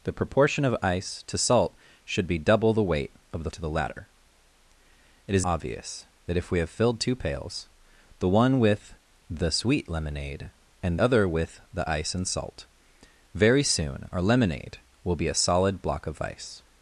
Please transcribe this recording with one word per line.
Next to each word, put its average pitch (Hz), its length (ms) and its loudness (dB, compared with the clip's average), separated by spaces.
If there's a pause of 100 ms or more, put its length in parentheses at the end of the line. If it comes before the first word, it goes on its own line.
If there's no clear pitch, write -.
The - 100 -4
proportion 143 520 2
of 117 160 2
ice 92 460 -2
to - 100 -8
salt 107 380 2 (280)
should - 220 -2
be 82 140 -2
double 107 340 4
the 107 100 2
weight 76 280 -2 (200)
of 85 120 -8
the 76 80 -6
to - 80 -16
the 80 100 -6
latter. - 400 -4 (1160)
It 101 80 -2
is 90 120 4
obvious 78 640 -6 (200)
that 87 120 -2
if - 120 -6
we 90 100 2
have 82 100 -2
filled 117 280 0
two 123 160 -2
pails, - 540 -8 (520)
the 92 80 2
one 123 300 4
with 104 360 2 (340)
"the 85 240 -2
sweet - 360 0
lemonade," 73 600 -6 (320)
and 87 160 0
other 117 300 4
with 80 320 -2 (120)
the 90 160 -4
ice 78 280 -4
and 92 120 -4
salt, - 380 -8 (720)
very 117 280 6
soon 73 480 -4
our 90 100 -4
lemonade 101 580 2 (240)
will 90 120 0
be 80 120 -2
a 69 80 -2
solid 92 480 2
block 71 240 -4
of 78 120 -10
ice. - 440 -10 (180)